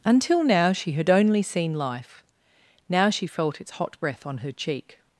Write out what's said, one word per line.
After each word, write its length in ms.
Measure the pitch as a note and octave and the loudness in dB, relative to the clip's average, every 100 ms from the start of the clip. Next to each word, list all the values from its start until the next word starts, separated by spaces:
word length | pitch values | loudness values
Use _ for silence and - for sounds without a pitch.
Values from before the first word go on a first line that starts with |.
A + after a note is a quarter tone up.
Until 400 | G#3+ B3+ - E4+ | 4 2 4 2
now 300 | D4 F#3 F3 | 4 4 4
she 200 | F#3+ F3 | 0 -4
had 160 | D3 D#3+ | -2 4
only 340 | F#3 G#3+ G#3 | 4 4 2
seen 320 | F#3+ F3+ E3 | -2 -4 -4
life. 480 | D#3 C3+ B2 B2 - _ _ _ _ _ _ _ | -4 -6 -8 -12 -20 _ _ _ _ _ _ _
Now 220 | F3+ G3+ | 0 0
she 180 | - F3+ | 0 -6
felt 340 | - D#3 - | -4 -4 -6
its 120 | - | -16
hot 280 | - E3 - | -8 -8 -6
breath 280 | D#3 C3 C#3+ | -8 -8 -12
on 120 | C3 | -10
her 140 | C#3 | -10
cheek. 460 | C3+ - C3+ _ - _ | -8 -6 -8 _ -20 _